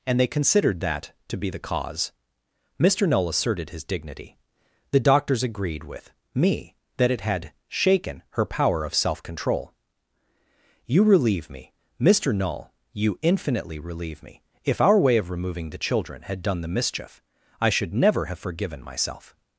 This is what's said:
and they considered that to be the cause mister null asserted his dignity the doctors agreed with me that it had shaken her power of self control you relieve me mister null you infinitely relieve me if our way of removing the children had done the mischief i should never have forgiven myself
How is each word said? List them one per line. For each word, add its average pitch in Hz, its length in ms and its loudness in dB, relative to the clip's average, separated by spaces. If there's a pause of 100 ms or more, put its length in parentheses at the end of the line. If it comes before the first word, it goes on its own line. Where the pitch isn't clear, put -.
and 123 140 2
they 127 80 4
considered 143 520 0
that 80 320 -4 (160)
to 113 100 -6
be 92 140 -4
the 85 100 -8
cause 73 520 -6 (680)
mister 196 280 2
null 104 220 2
asserted 85 400 -2
his 80 160 -12
dignity 76 540 -10 (540)
the 139 80 4
doctors 135 440 2
agreed 95 400 -4
with 71 280 -14 (220)
me 143 400 0 (220)
that 123 140 4
it 127 100 -2
had 92 320 -4 (160)
shaken 180 640 0
her 110 160 0
power 90 400 0
of 73 80 -8
self - 280 -2
control 82 520 -4 (1120)
you 160 180 4
relieve 123 460 4
me 65 240 -14 (240)
mister 147 340 4
null 95 400 -2 (220)
you 104 260 0
infinitely 127 580 0
relieve 82 440 -6
me 55 200 -20 (220)
if - 160 0
our 190 180 6
way 131 200 6
of 90 100 0
removing 87 400 -4
the 78 100 -10
children 78 440 -4
had 95 200 -6
done 90 200 -2
the 82 60 -4
mischief - 540 -6 (380)
i 113 80 2
should 101 240 -2
never 127 340 2
have 87 120 -8
forgiven 85 440 -6
myself - 540 -8 (240)